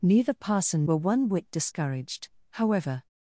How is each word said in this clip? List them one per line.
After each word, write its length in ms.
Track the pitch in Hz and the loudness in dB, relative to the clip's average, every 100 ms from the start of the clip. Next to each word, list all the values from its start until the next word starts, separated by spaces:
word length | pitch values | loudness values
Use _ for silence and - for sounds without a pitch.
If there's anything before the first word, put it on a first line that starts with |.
Neither 300 | 180 214 254 | 6 4 2
parson 560 | 247 - 202 - 160 | -4 -2 0 0 0
were 120 | 151 160 | 2 0
one 320 | 175 247 254 | 2 0 0
whit 220 | 185 - | -2 -2
discouraged, 760 | 165 - - 143 131 131 - - - _ | -6 -6 -4 -4 -4 -8 -14 -16 -20 _
however. 540 | - 226 202 139 127 _ _ | -2 0 0 -2 -6 _ _